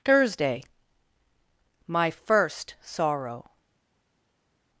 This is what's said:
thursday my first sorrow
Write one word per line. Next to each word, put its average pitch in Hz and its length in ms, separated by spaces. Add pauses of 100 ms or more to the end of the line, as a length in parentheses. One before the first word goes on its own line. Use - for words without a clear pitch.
thursday 180 600 (1200)
my 170 240
first - 720
sorrow 135 720 (1300)